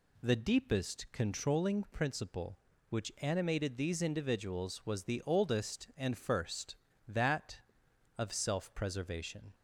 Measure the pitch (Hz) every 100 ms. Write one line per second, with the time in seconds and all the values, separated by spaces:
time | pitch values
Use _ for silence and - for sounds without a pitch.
0 | _ - 120 117 120 254 - 101 87 -
1 | - - 107 98 143 151 190 202 196 -
2 | 147 - 95 90 87 98 _ _ _ 113
3 | - - 143 175 170 160 147 123 160 165
4 | 165 156 139 113 101 90 92 - - 101
5 | 107 120 - 180 190 110 - - - -
6 | 131 120 - 107 - - - - _ _
7 | - 110 127 151 - - _ _ _ _
8 | _ - 110 - - 95 - - 98 95
9 | 87 82 80 104 107 -